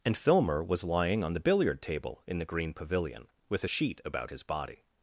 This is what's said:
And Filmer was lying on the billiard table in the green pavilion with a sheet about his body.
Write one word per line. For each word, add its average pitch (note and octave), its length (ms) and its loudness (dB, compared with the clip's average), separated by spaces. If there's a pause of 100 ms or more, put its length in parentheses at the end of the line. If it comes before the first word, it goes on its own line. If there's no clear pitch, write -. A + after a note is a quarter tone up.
And A2+ 140 2
Filmer D3+ 460 4
was F2+ 200 0
lying F2 400 2
on E2 100 0
the E2+ 60 -2
billiard D3+ 420 2
table D2 440 -6
in F2+ 140 -4
the E2 60 -2
green E2 280 -4
pavilion D#2+ 540 -4 (220)
with G2 140 0
a F#2 60 -4
sheet - 380 -2
about D2 260 -6
his C#2 120 -10
body. D2+ 400 -6 (200)